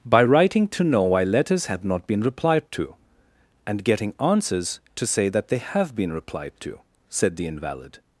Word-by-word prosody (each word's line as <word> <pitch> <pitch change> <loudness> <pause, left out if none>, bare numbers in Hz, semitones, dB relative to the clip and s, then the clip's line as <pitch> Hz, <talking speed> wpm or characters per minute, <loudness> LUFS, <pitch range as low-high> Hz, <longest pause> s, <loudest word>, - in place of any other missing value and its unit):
"By 115 0 +7
writing 180 - +5
to 185 - -1
know 155 - +3
why 95 0 +3
letters 150 - +1
have 95 -2 -6
not 90 -2 -3
been 105 -2 0
replied 155 +6 0
to, - - -6 0.7
and 105 -1 -5
getting 105 -1 0
answers 135 - 0 0.2
to - - -3
say 100 - +2
that 105 +1 -1
they 125 - 0
have 165 - -2
been 95 -5 -2
replied 80 0 -9
to," - - -11 0.3
said - - 0
the 85 0 -5
invalid. 75 -4 -10
110 Hz, 185 wpm, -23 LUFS, 95-155 Hz, 0.7 s, By